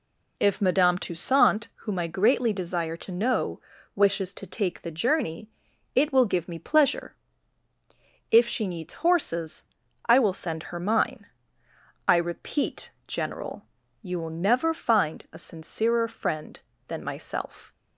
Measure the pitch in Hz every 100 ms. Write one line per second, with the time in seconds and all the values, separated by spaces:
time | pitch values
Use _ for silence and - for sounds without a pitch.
0 | _ _ _ _ 202 196 190 180 180 175
1 | - 165 - 277 220 202 - _ - 185
2 | 170 175 214 277 240 185 175 180 165 165
3 | - 180 233 208 151 170 _ - _ -
4 | 196 - 185 - 180 - - - 170 156
5 | 240 311 175 165 220 _ _ _ _ -
6 | 302 269 233 180 170 170 - 302 294 -
7 | - _ _ _ _ _ _ _ _ _
8 | _ _ _ 226 240 - 196 170 160 -
9 | 339 349 - 170 160 - _ _ _ _
10 | - 262 220 180 180 160 - 175 180 220
11 | - - - _ _ _ _ _ _ _
12 | - 175 170 170 - - 247 - - _
13 | - - 156 - - 202 _ _ _ _
14 | 185 180 165 165 185 254 320 320 - 220
15 | 156 160 - 170 - 165 160 - 226 233
16 | 233 - 185 156 156 - _ _ - 160
17 | 147 143 - - - - - _ _